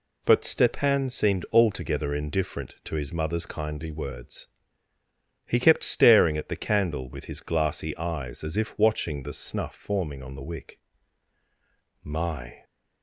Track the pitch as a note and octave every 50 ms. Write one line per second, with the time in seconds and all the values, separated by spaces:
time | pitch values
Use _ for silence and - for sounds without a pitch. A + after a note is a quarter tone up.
0 | _ _ _ _ _ - - - - - - - C3 A#2 - - C#3+ C#3+ C#3 C#3
1 | C3+ C3 - - - G#2 G2 F#2 - - - A#2 A#2 A2 - - - - D2+ C#2+
2 | D2 C#2+ D2 D2 D2 D2+ - F#2+ F2+ - - - C2+ - - _ _ - E2 D#2
3 | D2 C#2 D#2+ E2 D#2 D2+ E2+ E2+ - - - - D2+ D#2 D2+ D2 D#2 D#2+ D#2 D#2
4 | D2 C2+ B1+ B1 A#1+ _ - - - _ _ _ _ _ _ _ _ _ _ _
5 | _ _ _ _ _ _ _ _ _ _ - B2 - E3 D3 - - - - -
6 | C3+ B2 A2+ G#2 F#2 D#2+ D2+ D2+ - - - - - - G#2+ G#2 G2 F2 D2 C2+
7 | B1+ B1+ C2 C#2+ - - E2 - _ - E2 D#2+ D#2 D2+ D2 - - D#2+ - -
8 | E2 F2 E2 D2 C2 B1 A#1 - - E2 E2 G#2 A2 - - - G#2 A2 - -
9 | - - D2+ C#2+ B1+ D2 C#2 - - - - G#2 E2+ C#2 - - - - G2+ G2
10 | F2 D2+ C#2+ C2+ C2 C2 C2+ C2+ C2+ D#2 E2+ C#2+ - - - _ _ _ _ _
11 | _ _ _ _ _ _ _ _ _ _ _ _ _ _ _ _ _ _ _ _
12 | _ D2+ D2+ D#2 E2+ E2+ D#2 C2 B1 A#1+ - - _ _ _ _ _ _ _ _